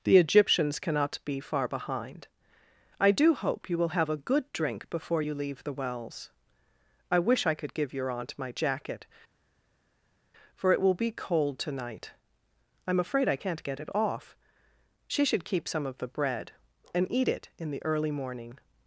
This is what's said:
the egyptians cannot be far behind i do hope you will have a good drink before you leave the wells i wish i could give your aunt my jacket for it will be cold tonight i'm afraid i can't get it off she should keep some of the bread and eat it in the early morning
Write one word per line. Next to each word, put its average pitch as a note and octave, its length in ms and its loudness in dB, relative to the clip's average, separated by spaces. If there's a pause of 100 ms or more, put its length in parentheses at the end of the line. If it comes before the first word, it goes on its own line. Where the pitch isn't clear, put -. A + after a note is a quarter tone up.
the G3 140 8
egyptians E3+ 600 6
cannot D3 460 -2
be C#3 140 -2
far C3+ 280 -2
behind C3 600 -6 (720)
i G3+ 120 6
do D4 240 4
hope - 340 -2
you F3 80 0
will E3 160 0
have D#3+ 160 2
a D#3 80 0
good B3+ 340 0
drink C3 380 -4
before E3 320 -2
you D3+ 160 -2
leave C#3+ 300 -6
the C#3+ 80 -4
wells B2 580 -8 (800)
i F3+ 80 4
wish A3 260 2
i D#3 100 2
could D3+ 180 -8
give C#3+ 200 -2
your C3 160 -2
aunt B2 300 -6
my B2+ 140 -8
jacket C3+ 540 -4 (1500)
for F#3 200 2
it - 80 2
will F#3+ 140 4
be A3+ 160 -2
cold D3 480 -2
tonight B2+ 520 -8 (720)
i'm F3+ 140 2
afraid C4 280 0
i C#3+ 100 0
can't E3+ 280 -6
get C#3 160 -6
it F#2+ 140 -10
off F3 440 -2 (720)
she C#4+ 160 0
should G#3+ 200 -2
keep F3 220 -2
some D3 200 -2
of C3 100 -6
the B2+ 100 -4
bread C3 460 -4 (420)
and F#3 160 2
eat B3 180 2
it - 280 -4
in D#3 140 -6
the C#3+ 140 -6
early D#3 280 0
morning B2+ 460 -6 (280)